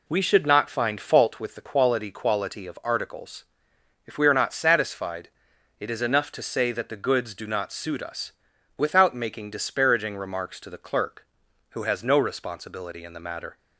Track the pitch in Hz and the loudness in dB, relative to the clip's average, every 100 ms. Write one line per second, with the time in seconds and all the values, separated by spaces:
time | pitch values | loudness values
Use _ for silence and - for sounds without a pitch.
0 | _ 175 190 196 147 143 - - 113 104 | _ -2 4 4 6 4 4 -2 -2 -2
1 | - 151 113 - 110 - - 139 127 117 | 4 6 6 0 -10 -10 -2 2 4 2
2 | 104 - 120 107 98 104 92 - 117 117 | -4 -4 0 0 0 -6 -12 -8 -2 -2
3 | 98 85 92 - _ _ _ _ _ _ | -2 -8 -12 -16 _ _ _ _ _ _
4 | - - 147 135 120 - 160 165 131 - | -14 2 4 4 2 2 2 4 2 -4
5 | 90 85 - _ _ _ _ _ 110 113 | -6 -6 -12 _ _ _ _ _ -6 -2
6 | 120 139 147 - - 135 123 113 113 104 | 2 2 0 -10 -6 -2 0 -2 -6 -6
7 | 113 131 123 95 107 107 98 - 156 139 | 0 0 0 -10 -4 -4 -4 -6 -6 -6
8 | - - - _ _ _ _ - 151 185 | -6 -10 -12 _ _ _ _ -4 2 6
9 | 185 123 117 113 104 101 - - 135 117 | 4 2 -6 -6 -10 -6 -6 2 2 2
10 | 104 101 95 95 92 - 95 87 - 135 | 0 -6 -4 -4 -6 -10 -14 -14 -4 -2
11 | 92 - _ _ _ _ _ 117 107 98 | -2 -6 _ _ _ _ _ -6 -4 -2
12 | 117 143 113 - 95 85 - 92 90 85 | 2 4 2 -4 -8 -8 -10 -10 -10 -10
13 | 85 85 85 85 85 - _ | -12 -10 -8 -8 -10 -14 _